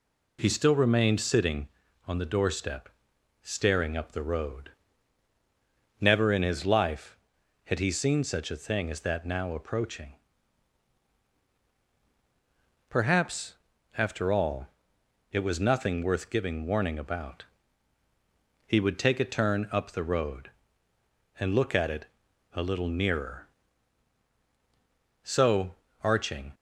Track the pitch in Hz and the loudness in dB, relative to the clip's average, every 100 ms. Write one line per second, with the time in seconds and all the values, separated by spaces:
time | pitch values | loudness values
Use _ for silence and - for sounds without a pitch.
0 | _ _ _ - 107 - 151 143 123 117 | _ _ _ -2 0 2 4 4 4 6
1 | 110 107 - 120 87 73 71 _ _ _ | 4 2 2 2 2 -2 -8 _ _ _
2 | - 87 82 101 98 - - 69 - _ | -6 -6 -2 0 0 -2 -8 -10 -14 _
3 | _ _ _ _ - - 107 95 80 80 | _ _ _ _ -14 0 2 2 0 -4
4 | 78 - 76 85 73 67 69 _ _ _ | -6 -8 -4 -2 -4 -8 -18 _ _ _
5 | _ _ _ _ _ _ _ _ _ _ | _ _ _ _ _ _ _ _ _ _
6 | 101 107 110 101 90 80 92 110 87 76 | 4 6 4 4 2 0 2 4 2 -4
7 | - _ _ _ _ _ - - 95 85 | -12 _ _ _ _ _ -6 -2 -2 0
8 | 139 147 139 85 80 78 - 107 82 78 | 0 0 -2 -6 -6 -10 -4 -4 -2 -6
9 | 90 82 85 90 92 78 - 110 113 - | -4 -4 -4 -4 -4 -8 -6 -4 -4 -8
10 | 71 - _ _ _ _ _ _ _ _ | -16 -20 _ _ _ _ _ _ _ _
11 | _ _ _ _ _ _ _ _ _ _ | _ _ _ _ _ _ _ _ _ _
12 | _ _ _ _ _ _ _ _ _ 127 | _ _ _ _ _ _ _ _ _ 0
13 | 113 180 170 - - _ _ _ _ - | 2 2 0 -8 -12 _ _ _ _ -2
14 | 107 - 92 101 80 69 67 _ _ _ | -2 0 0 2 0 -4 -12 _ _ _
15 | _ _ _ 101 98 85 104 131 104 87 | _ _ _ -2 -2 0 2 2 0 -2
16 | 87 90 - 113 92 80 80 107 90 76 | 0 -2 -2 -4 -4 -6 -2 0 0 -4
17 | 71 87 71 - - _ _ _ _ _ | -6 -6 -8 -14 -20 _ _ _ _ _
18 | _ _ _ _ _ _ _ 113 98 95 | _ _ _ _ _ _ _ 2 2 2
19 | 131 127 123 - 107 101 117 104 - - | 0 0 -2 0 0 0 0 -2 -4 -6
20 | 82 87 76 65 - _ _ _ _ _ | -2 -2 -2 -8 -18 _ _ _ _ _
21 | _ _ _ - 98 104 135 95 80 76 | _ _ _ -6 0 0 2 0 0 -4
22 | - _ _ _ _ - 87 92 87 85 | -10 _ _ _ _ -6 -4 -2 -2 0
23 | 98 80 67 - - _ _ _ _ _ | 0 0 -4 -14 -20 _ _ _ _ _
24 | _ _ _ _ _ _ _ _ _ _ | _ _ _ _ _ _ _ _ _ _
25 | _ _ - - 127 101 92 - _ _ | _ _ -4 4 4 4 0 -10 _ _
26 | 104 110 - 73 69 - | 2 2 0 -8 -12 -16